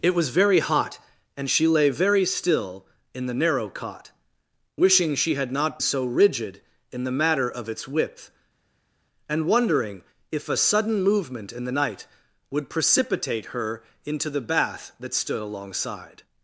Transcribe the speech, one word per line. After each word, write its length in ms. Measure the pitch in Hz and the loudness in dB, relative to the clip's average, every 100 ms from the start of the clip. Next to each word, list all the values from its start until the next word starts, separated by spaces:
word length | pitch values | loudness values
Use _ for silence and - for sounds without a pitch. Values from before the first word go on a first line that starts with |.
It 140 | 170 | 2
was 140 | 170 143 | 2 2
very 300 | 131 202 180 | 2 4 4
hot, 380 | - 147 117 - _ _ _ - | 4 2 0 -8 _ _ _ -8
and 100 | 135 | -2
she 200 | - 160 | 2 4
lay 220 | 160 147 | 6 4
very 360 | 123 196 202 | 4 2 2
still 600 | 185 - 180 143 98 95 _ _ _ | 0 -2 0 0 0 -10 _ _ _
in 140 | 131 127 | -8 -4
the 80 | |
narrow 340 | 120 165 139 107 | 0 0 0 -2
cot, 400 | - 110 95 - _ _ _ _ _ _ | -6 -8 -10 -18 _ _ _ _ _ _
wishing 380 | - 185 - 165 | 2 4 4 2
she 220 | 139 165 | 0 0
had 160 | 143 131 | -2 -2
not 280 | 135 156 - | -2 -2 -2
so 240 | - 139 | -4 -2
rigid 560 | 127 127 202 147 107 87 _ _ _ | -2 4 4 2 -8 -10 _ _ _
in 120 | 123 | -6
the 80 | 127 | -4
matter 360 | 131 160 147 123 | 0 2 2 0
of 220 | 120 110 | -2 -8
its 180 | 110 - | -8 -2
width, 440 | 151 123 - - _ _ _ _ _ _ _ _ _ - | -2 -2 -4 -20 _ _ _ _ _ _ _ _ _ -4
and 180 | 156 156 | -2 2
wondering 560 | 226 233 147 107 98 _ _ _ | 2 4 2 0 -8 _ _ _
if 160 | 151 - | -6 -2
a 80 | 135 | 0
sudden 440 | - 208 214 214 | 2 2 2 2
movement 500 | 190 208 143 123 101 | 4 2 0 -8 -8
in 100 | 120 | -6
the 80 | 123 | -2
night 340 | 135 139 98 - _ _ _ _ | 0 -2 -4 -16 _ _ _ _
would 180 | 143 139 | -4 -2
precipitate 800 | 165 - - - 180 139 117 - | -2 2 2 2 -2 -2 -4 -4
her 340 | 123 110 113 _ _ | -6 -4 -6 _ _
into 240 | - 151 156 | -6 -4 -2
the 120 | 139 | -4
bath 500 | 113 160 120 92 - _ | 0 0 0 -4 -16 _
that 160 | 127 | -6
stood 260 | - - 120 | -4 -2 -4
alongside. 840 | 104 104 98 92 123 98 85 - _ _ | -4 -6 -6 -6 -6 -8 -12 -20 _ _